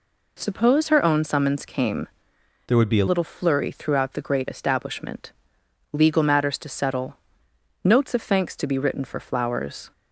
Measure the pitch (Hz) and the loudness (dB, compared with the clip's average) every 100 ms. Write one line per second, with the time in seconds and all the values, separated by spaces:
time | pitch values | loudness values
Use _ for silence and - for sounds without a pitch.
0 | _ _ _ - - - 233 285 - 294 | _ _ _ -8 -8 2 4 4 4 2
1 | 165 156 156 143 139 139 - - 120 80 | 4 2 0 0 0 -2 -4 -2 -2 -2
2 | 80 _ _ _ _ _ - 120 113 104 | -8 _ _ _ _ _ 0 2 4 2
3 | 95 175 165 - 175 147 - - - 139 | 2 0 -2 -2 0 0 -2 -6 -2 -2
4 | 135 - - 139 131 - 143 131 - - | -2 -6 -2 -2 -2 -4 -2 -2 -4 -10
5 | - - - _ _ _ _ _ _ 147 | -10 -12 -16 _ _ _ _ _ _ 2
6 | 156 156 151 143 143 - 151 - 135 131 | 2 4 2 2 0 -6 -12 -4 -4 -2
7 | 131 - _ _ _ _ _ _ 180 240 | -8 -12 _ _ _ _ _ _ 4 4
8 | 277 233 - 196 185 - 139 135 135 - | 2 -6 -2 -2 -2 -6 -4 -2 -2 -2
9 | 135 - - 123 120 123 143 - - _ | -8 -10 -6 -2 -2 -4 -6 -10 -18 _
10 | _ | _